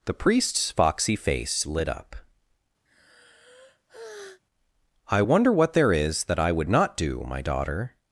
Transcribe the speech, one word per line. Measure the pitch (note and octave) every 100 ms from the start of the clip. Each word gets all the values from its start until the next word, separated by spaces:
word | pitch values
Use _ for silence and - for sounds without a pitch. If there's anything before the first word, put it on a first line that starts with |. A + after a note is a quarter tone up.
The | -
priest's | - - A#3+ - - -
foxy | - D#2+ - - G#2+
face | - C2 A#1 - C#2+
lit | D#2 D2+
up. | A1 - - - _ _ _ _ _ _ _ _ _ _ _ B4 B4+ C5 _ _ A4 A4+ G#4 G4 F#4 _ _ _ _ _ _ -
"I | G2+
wonder | G#2 F3+ B3
what | F#3+ D#3+
there | E3+ C3
is | D#2+ D2+ D#2+
that | - E2
I | E2
would | E2 D2+
not | B2 G3 -
do, | D#2 B1+ A#1+
my | C2
daughter!" | C2+ C2 C#2 D#2 B2 _ _